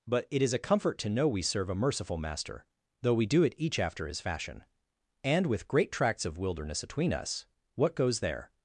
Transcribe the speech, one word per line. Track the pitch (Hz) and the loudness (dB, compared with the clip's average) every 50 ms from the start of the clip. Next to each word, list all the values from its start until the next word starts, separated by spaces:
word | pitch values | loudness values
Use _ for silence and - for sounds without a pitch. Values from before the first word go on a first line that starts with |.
| _ | _
But | - 117 123 - _ | 0 0 0 0 _
it | 147 135 | 0 2
is | 135 120 127 | 2 2 2
a | 120 | -2
comfort | - - 196 208 - 175 - - | 2 2 2 2 2 0 -2 0
to | - 104 | -2 -2
know | 104 120 151 | 0 2 2
we | 156 113 95 | 2 2 0
serve | 85 - - 104 92 92 | 0 0 -2 -2 -2 0
a | 92 | 0
merciful | 95 120 143 - - 85 - 90 | 0 0 0 0 -2 -4 -4 -4
Master, | 80 78 78 76 - - - 57 57 - _ _ _ _ _ _ _ | -4 -2 -4 -6 -6 -8 -8 -10 -12 -16 _ _ _ _ _ _ _
though | - 123 117 | 2 2 4
we | 113 117 | 4 4
do | 101 135 170 | 4 4 4
it | 170 120 - - | 4 4 2 -2
each | 156 160 - - | -2 -2 0 0
after | 95 85 - - 80 73 | -2 -2 -2 -6 -8 -6
his | 76 | -6
fashion, | - - 92 85 78 - - 60 55 - _ _ _ _ _ _ _ _ _ _ _ - | -6 -4 -4 -4 -4 -6 -10 -12 -14 -18 _ _ _ _ _ _ _ _ _ _ _ -2
and | 135 147 180 196 | 0 2 2 2
with | 151 110 95 - | 2 0 -2 -2
great | - - 143 202 - | 2 2 2 2 2
tracts | - - 143 117 110 - - | 0 0 0 0 0 0 -4
of | 87 76 | -6 -4
wilderness | 82 95 92 87 76 76 76 76 - - | -2 -2 -2 -2 -2 -4 -6 -6 -6 -8
atween | - - 143 170 165 95 | -6 -4 -2 0 0 0
us, | - - - - - - _ _ _ _ _ _ | -2 -4 -6 -8 -8 -10 _ _ _ _ _ _
what | - 139 165 - | 0 0 0 2
goes | - 131 127 117 - | 2 0 0 2 0
there?" | - 85 69 57 - - _ _ | -2 -2 -2 -4 -8 -14 _ _